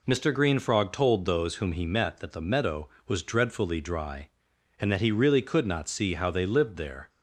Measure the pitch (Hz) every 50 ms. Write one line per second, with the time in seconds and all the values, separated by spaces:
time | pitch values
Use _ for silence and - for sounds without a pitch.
0 | _ - 127 - - 156 131 131 147 143 139 127 - - 117 104 104 92 - -
1 | 139 127 117 98 90 92 87 85 85 85 - - 104 92 82 85 87 82 92 113
2 | 107 82 - _ - 80 - 82 80 90 120 143 127 87 78 76 76 - _ _
3 | _ - 95 87 - - - 117 123 120 - - 104 85 85 80 76 87 87 80
4 | 78 73 71 69 73 _ _ _ _ _ _ _ _ _ _ _ 104 101 104 90
5 | 110 113 104 107 131 147 143 135 123 - - 165 131 98 87 80 76 - - -
6 | 107 92 85 78 90 90 82 90 92 98 113 147 151 117 95 82 80 69 65 69
7 | - _ _ _